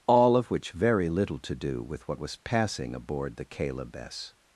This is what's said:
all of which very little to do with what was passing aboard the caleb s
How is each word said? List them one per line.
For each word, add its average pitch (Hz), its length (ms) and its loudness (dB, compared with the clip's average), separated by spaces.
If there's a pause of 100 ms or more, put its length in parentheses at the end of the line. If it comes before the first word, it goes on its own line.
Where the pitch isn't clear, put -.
all 123 280 8
of 123 160 2
which - 200 -2
very 92 380 2
little 85 300 0
to - 160 -6
do 65 260 -4
with 69 260 -10
what 69 120 -4
was 73 180 -10
passing 104 580 -2
aboard 69 400 -6
the - 100 -10
caleb 65 500 -6
s - 380 -14 (220)